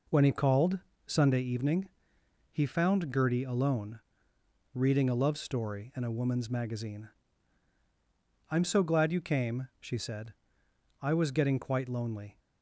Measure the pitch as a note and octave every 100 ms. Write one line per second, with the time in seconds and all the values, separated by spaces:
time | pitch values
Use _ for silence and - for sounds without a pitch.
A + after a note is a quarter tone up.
0 | _ D3+ C#3+ - C#3 C3 F3 F#3 _ _
1 | - - C#3 C3 B2+ B2 C#3+ E3+ F#3+ _
2 | _ _ _ _ _ - C#3+ - F3 G3
3 | D#3+ B2+ B2+ B2 C3 B2 C#3 B2 G#2 A2+
4 | _ _ _ _ _ _ _ B2+ C3+ C#3
5 | C3 A#2+ C#3 D3 - B2 G#2+ G2+ A#2 C3
6 | A#2+ A2+ B2 B2 A2+ A#2+ A#2 A2 A2 G#2
7 | G#2+ _ _ _ _ _ _ _ _ _
8 | _ _ _ _ _ D#3+ F3+ G3+ E3 D#3+
9 | D#3 F3+ F3 C#3+ A#2+ A#2+ C3 _ - A#2+
10 | - G#2+ A2+ - _ _ _ _ _ _
11 | C#3 E3 D#3 C3 C#3 C3+ - C3 B2 B2
12 | A#2 G#2+ G#2 _ _ _